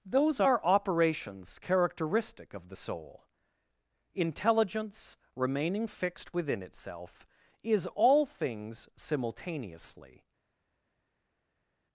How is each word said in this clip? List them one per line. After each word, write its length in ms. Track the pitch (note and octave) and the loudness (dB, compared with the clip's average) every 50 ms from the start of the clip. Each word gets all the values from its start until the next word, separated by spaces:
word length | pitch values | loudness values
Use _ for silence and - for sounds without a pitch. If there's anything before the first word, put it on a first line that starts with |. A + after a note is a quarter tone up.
| _ | _
Those 340 | F#3+ G#3+ C4+ D4 D#4 C#4+ - | 2 2 4 4 4 4 4
are 240 | D4 C#4 B3+ A3 - | 4 4 4 4 4
operations 960 | E3+ F#3+ G3+ - G3+ F3 E3 E3 E3 D#3 - - - G2 F#2+ F#2 - - | 4 4 4 4 2 4 4 4 4 2 -2 -8 -10 -12 -12 -14 -16 -16
characteristic 960 | - - - F#3 F#3 F3 E3+ - - E3 D#3 E3+ A3+ A3 - - - E2+ _ | -14 -2 2 2 4 4 2 0 -4 -2 0 0 0 -2 -2 -12 -16 -16 _
of 160 | - G2 F2 F2+ | -12 -12 -10 -10
the 80 | F#2+ | -14
soul. 500 | - - - F#2+ E2 D#2 C#2+ - - _ _ _ _ _ _ _ _ _ _ _ _ _ _ _ _ _ _ | -10 -6 -6 -6 -6 -8 -14 -18 -20 _ _ _ _ _ _ _ _ _ _ _ _ _ _ _ _ _ _
Intelligence, 1040 | _ G3+ E3+ E3 D#3 - - A3 A3 A3 A3 F#3 - A3 G#3+ G#3+ - - - - - _ _ _ _ | _ 0 0 0 0 0 2 4 4 4 2 2 0 -6 -6 -6 -10 -14 -16 -16 -16 _ _ _ _
remaining 520 | B2+ B2+ C3 C3+ C#3 D3+ E3+ F#3+ G#3 A3+ | -2 0 0 0 0 0 -2 -2 -2 -4
fixed 480 | G#3 - - F#3 F3+ F3 - - - - | -6 -4 -4 -4 -4 -4 -8 -16 -6 -4
within 280 | F3 D#3+ C#3+ B2 G2+ | -4 -2 0 -2 -2
itself, 640 | F#2+ F2+ - - - G2 F2 E2+ F2+ - _ _ - _ _ _ _ _ _ _ | -4 -12 -14 -12 -12 -10 -10 -10 -12 -14 _ _ -20 _ _ _ _ _ _ _
is 240 | - A3+ A3 G3 D#3 | -2 0 0 0 0
all 400 | F3 - - G#3+ B3+ C#4 D4+ D4 | -4 0 4 4 6 6 6 4
things 640 | - - - E3 C3 A2+ G#2 G#2+ G#2+ A2+ - - - _ | 0 -4 -4 -4 -4 -2 -4 -8 -8 -10 -12 -16 -18 _
simultaneously. 1300 | - - - D#3 C#3 B2 A#2 A2+ - - F3+ E3 D3 A#2+ F#2 E2 - - - - - D2 C2+ - - _ _ _ _ _ _ _ _ _ _ _ _ _ _ _ _ _ _ _ _ _ _ _ _ _ _ _ _ _ _ _ _ _ _ | -18 -4 -4 -2 -2 -2 -4 -6 -6 -8 -8 -6 -6 -8 -8 -10 -14 -16 -18 -18 -20 -20 -20 -20 -20 _ _ _ _ _ _ _ _ _ _ _ _ _ _ _ _ _ _ _ _ _ _ _ _ _ _ _ _ _ _ _ _ _ _